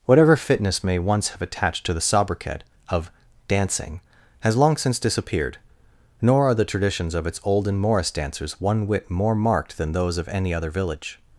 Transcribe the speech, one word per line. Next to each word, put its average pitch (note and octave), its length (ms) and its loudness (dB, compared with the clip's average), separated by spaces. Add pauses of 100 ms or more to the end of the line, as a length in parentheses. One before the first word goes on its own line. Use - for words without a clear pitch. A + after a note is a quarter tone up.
Whatever D#3 300 8
fitness G#2+ 480 0
may F#2 140 0
once G2+ 320 0
have - 120 -10
attached - 440 -2
to F2+ 80 -2
the E2 80 -2
sobriquet - 600 -2 (280)
of E2+ 220 -2 (360)
"Dancing" F#2+ 540 -2 (380)
has A2 160 0
long D3 200 6
since B2+ 220 -2
disappeared, E2 640 -2 (640)
nor C3+ 260 4
are B2 60 4
the G#2+ 120 2
traditions F#2 480 -2
of E2+ 140 -2
its - 160 -8
olden G2 340 0
morris G2+ 340 0
dancers D2 500 -8
one G#2 260 0
whit G#2 220 -2
more G#2 260 0
marked G#2+ 420 -2
than D#2 140 -4
those F2 260 0
of E2 120 -6
any F#2 240 -2
other D#2+ 160 -4
village. F2 500 -6 (180)